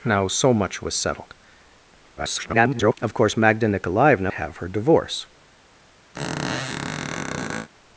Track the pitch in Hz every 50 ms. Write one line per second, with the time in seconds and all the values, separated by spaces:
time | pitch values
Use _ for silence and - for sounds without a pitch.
0 | - 123 107 98 95 95 - - - 135 120 107 95 85 - - - 80 - -
1 | - 80 71 - - - - _ _ - - _ _ _ _ _ _ _ _ _
2 | _ _ _ - 71 - - - - - 101 117 117 123 139 117 104 107 - -
3 | - 107 - - 117 104 - 117 110 110 110 110 117 107 101 95 - 92 90 107
4 | 135 156 127 98 95 95 - - 85 73 - - 87 90 92 107 107 143 165 -
5 | - - - - - - _ _ _ _ _ _ _ _ _ _ _ _ _ _
6 | _ _ _ 64 67 - - - - - - 131 131 131 - - - - 50 -
7 | 50 50 50 - - - 64 64 60 53 - 55 55 - _ _ _ _ _